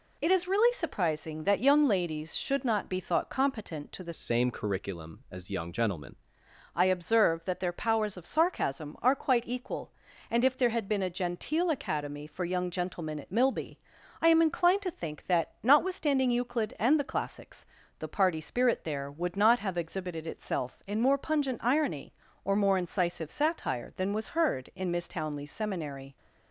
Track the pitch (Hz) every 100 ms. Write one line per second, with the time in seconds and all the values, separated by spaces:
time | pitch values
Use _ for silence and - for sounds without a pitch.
0 | _ _ 330 370 359 392 480 494 285 -
1 | 170 151 165 156 160 202 254 294 294 190
2 | 175 156 156 - - 269 269 208 - 185
3 | - 165 - - 277 - - 151 147 -
4 | 170 165 - 117 123 - 107 95 - 87
5 | 80 78 - 92 90 92 85 82 113 82
6 | 64 - _ _ _ - - 151 185 180
7 | - 226 190 165 - 180 180 - 226 220
8 | 214 185 - - 349 - 151 - 147 160
9 | 247 269 - 240 220 247 - 160 127 _
10 | - - - 233 254 - 240 226 196 208
11 | 185 - 180 175 - 311 359 277 - 156
12 | 147 147 147 - 175 180 180 180 180 -
13 | 156 151 - 202 262 190 139 - _ -
14 | - - 330 330 320 - 349 392 370 -
15 | 160 151 - 175 - _ 233 269 349 -
16 | 302 269 254 240 247 240 214 - 226 302
17 | - 160 123 - - - - - _ _
18 | 156 - 190 160 - 240 254 - - 143
19 | 139 147 175 190 214 240 208 175 170 190
20 | 180 165 160 - - 156 123 _ - 214
21 | 247 277 - 302 269 247 240 302 285 147
22 | - _ _ _ - 202 202 190 180 -
23 | 170 - 151 - 311 - 165 123 120 -
24 | 190 208 220 330 302 135 - - 180 175
25 | - 180 156 147 147 - 214 185 151 139
26 | 135 - _ _ _